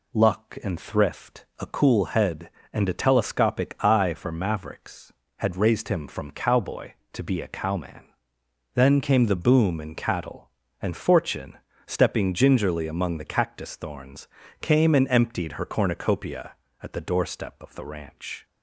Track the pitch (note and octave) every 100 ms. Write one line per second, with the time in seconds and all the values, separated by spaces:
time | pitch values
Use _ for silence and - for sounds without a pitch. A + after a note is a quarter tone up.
0 | _ A2 A2 - _ - G2+ F2 - G#2+
1 | F#2+ - - - _ - - - C#3+ A2+
2 | F2+ A2 G2+ D#2 E2 _ _ G#2+ F#2+ -
3 | C3+ C3 - - A2 - - - G#2 A2
4 | F#2 D#2+ F2 E2 F#2+ G#2 F2+ - - -
5 | - _ _ _ G2+ F2+ G#2+ A2+ - F2+
6 | D2 - D2+ - - B2 G2+ C2 - _
7 | _ - E2+ F2 C#2 - G2 G2 C2 -
8 | - _ _ _ _ _ _ - C3+ C#3+
9 | - C3 A2+ F#2 F2 C3 G2+ D#2+ D#2 D#2+
10 | - G2 - - _ _ _ _ F#2+ F2
11 | - F3 - D2+ C2+ - _ _ - -
12 | A#2+ A#2 F#2+ F2+ C3+ B2+ G2+ E2+ D#2+ E2
13 | F2+ E2 - - A#2 - D#2+ - D#2 D2
14 | C2 C#2 - _ - _ - D#3 D#3+ C#3+
15 | C3 B2 A#2 - D#2+ - F2+ - F#2+ E2+
16 | - G2+ F#2+ C2+ - _ _ _ - E2
17 | D#2+ F2+ E2+ - D#2+ _ D2 - C#2+ D2+
18 | C#2+ _ - - _ _